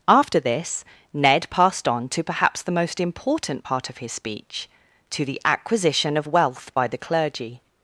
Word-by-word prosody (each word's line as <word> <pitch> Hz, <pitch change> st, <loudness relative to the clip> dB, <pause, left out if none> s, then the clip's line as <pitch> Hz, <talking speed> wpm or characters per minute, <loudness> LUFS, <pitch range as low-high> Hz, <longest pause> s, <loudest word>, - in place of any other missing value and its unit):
After 275 Hz, -11 st, +7 dB
this, 150 Hz, +4 st, -2 dB, 0.3 s
Ned 140 Hz, -2 st, +5 dB
passed 180 Hz, +1 st, +3 dB
on 120 Hz, +2 st, 0 dB
to 165 Hz, -, -2 dB
perhaps -, -, +1 dB
the 180 Hz, -, -4 dB
most 170 Hz, 0 st, -1 dB
important 175 Hz, -, -3 dB
part 130 Hz, -1 st, -4 dB
of 130 Hz, -, -15 dB
his 120 Hz, -3 st, -9 dB
speech, 110 Hz, -2 st, -8 dB, 0.4 s
to 150 Hz, -, -2 dB
the 135 Hz, -, -6 dB
acquisition 155 Hz, -, +2 dB
of 150 Hz, 0 st, -2 dB
wealth 155 Hz, -5 st, +1 dB
by 130 Hz, -2 st, +2 dB
the -, -, -7 dB
clergy. 135 Hz, -7 st, -3 dB
150 Hz, 170 wpm, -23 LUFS, 130-170 Hz, 0.4 s, After